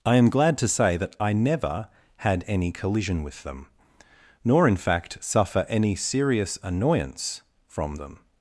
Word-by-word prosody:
I 120 Hz, +1 st, +4 dB
am 120 Hz, -2 st, +8 dB
glad 150 Hz, +3 st, +4 dB
to 120 Hz, -, +1 dB
say 90 Hz, -3 st, +3 dB
that -, -, -6 dB
I 105 Hz, 0 st, 0 dB
never 115 Hz, -2 st, -1 dB, 0.3 s
had 95 Hz, -4 st, -1 dB
any 90 Hz, -4 st, -1 dB
collision 95 Hz, -2 st, -2 dB
with 75 Hz, -2 st, -12 dB
them, 70 Hz, -1 st, -12 dB, 0.8 s
nor -, -, +6 dB
in 95 Hz, -, +4 dB
fact 85 Hz, -2 st, -3 dB
suffer -, -, +1 dB
any 110 Hz, -3 st, +1 dB
serious 130 Hz, 0 st, 0 dB
annoyance 90 Hz, -7 st, -2 dB, 0.3 s
from 75 Hz, -1 st, -6 dB
them. 70 Hz, -1 st, -13 dB
100 Hz, 155 wpm, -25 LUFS, 85-115 Hz, 0.8 s, am